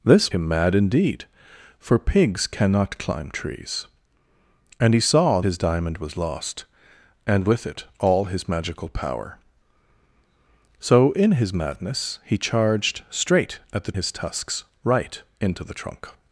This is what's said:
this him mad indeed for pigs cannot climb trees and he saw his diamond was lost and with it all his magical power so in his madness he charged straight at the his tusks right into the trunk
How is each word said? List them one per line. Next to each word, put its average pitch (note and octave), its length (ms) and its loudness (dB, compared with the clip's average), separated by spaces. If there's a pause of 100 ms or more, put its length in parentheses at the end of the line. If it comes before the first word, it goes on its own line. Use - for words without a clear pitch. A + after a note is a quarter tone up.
this D#3+ 300 6
him E2+ 160 -2
mad E2 280 2
indeed G2+ 500 2 (540)
for A#2 200 2
pigs C3 480 2
cannot G2 500 0
climb D2+ 340 -8
trees - 560 -10 (920)
and A2+ 140 4
he A#2 60 4
saw C#3+ 440 2
his F#2 140 0
diamond E2 420 -2
was D2+ 180 -8
lost - 480 -8 (600)
and G2 220 2
with - 180 0
it - 200 -10 (140)
all F#2+ 260 2
his F#2 240 -6
magical E2 400 -6
power B1 500 -8 (1400)
so B2+ 340 4
in G3+ 200 4
his A2+ 200 2
madness F2 720 -6
he G#2 120 0
charged G#2+ 720 -2
straight - 520 -2 (120)
at G2+ 120 -6
the - 60 -6
his F#2 200 -4
tusks - 540 -10 (180)
right A#2 380 -2 (180)
into F#2 240 -2
the - 100 -14
trunk - 360 -14 (220)